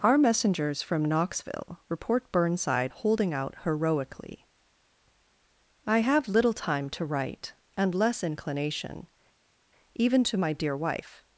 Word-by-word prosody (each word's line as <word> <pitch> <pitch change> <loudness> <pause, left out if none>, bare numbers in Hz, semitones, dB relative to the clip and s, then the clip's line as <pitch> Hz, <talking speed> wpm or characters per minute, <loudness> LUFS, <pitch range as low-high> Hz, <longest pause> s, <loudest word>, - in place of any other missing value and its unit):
Our 255 - +7
messengers 195 - +3
from 160 -3 -1
Knoxville 170 +2 -2
report 230 +10 -2
Burnside 170 -8 +1
holding 215 -3 +1
out 135 -1 -4
heroically. 155 -3 -2 1.4
I 220 +1 +4
have 270 +2 +3
little 230 +3 +4
time 140 -8 -3
to 170 - -4
write 140 -3 -5 0.2
and 190 -2 +2
less 220 +3 +1
inclination, 150 -2 -4 0.9
even 250 +2 +4
to 225 -2 +1
my 160 -5 +1
dear 145 -2 -2
wife. 160 +2 -5
170 Hz, 120 wpm, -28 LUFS, 150-225 Hz, 1.4 s, Our